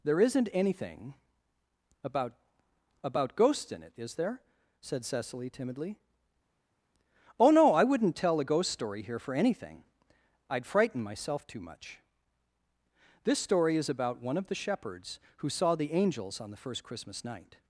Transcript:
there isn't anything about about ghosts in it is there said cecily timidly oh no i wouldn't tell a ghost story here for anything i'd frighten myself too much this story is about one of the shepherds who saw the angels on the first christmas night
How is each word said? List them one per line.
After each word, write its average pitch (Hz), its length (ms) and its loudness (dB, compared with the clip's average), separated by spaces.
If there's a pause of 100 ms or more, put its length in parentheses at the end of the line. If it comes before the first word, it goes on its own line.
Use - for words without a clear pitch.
there 151 180 2
isn't 247 300 4
anything 139 640 -2 (880)
about 127 300 -4 (680)
about 139 320 -2
ghosts 269 360 2
in 87 120 -8
it 82 120 -20
is 117 200 -10
there 208 260 -4 (380)
said 123 260 -8
cecily 127 440 -6
timidly 139 480 -8 (1400)
oh 240 100 10
no 311 240 8
i 160 100 6
wouldn't 226 320 2
tell 165 240 0
a 139 60 0
ghost 156 280 0
story 104 320 -6
here 117 160 -6
for 131 160 -6
anything 135 480 0 (680)
i'd 127 180 -4
frighten 202 360 2
myself 107 440 -6
too 110 140 -14
much - 400 -16 (1200)
this 269 160 2
story 160 380 2
is 151 120 0
about 123 320 -2
one 127 160 -2
of 185 100 -4
the 196 80 -6
shepherds 98 640 -8 (180)
who 147 120 -6
saw 170 260 2
the 151 180 -4
angels 151 480 0
on 104 100 -10
the 104 120 -16
first 123 200 -8
christmas - 420 -12
night 113 320 -12 (120)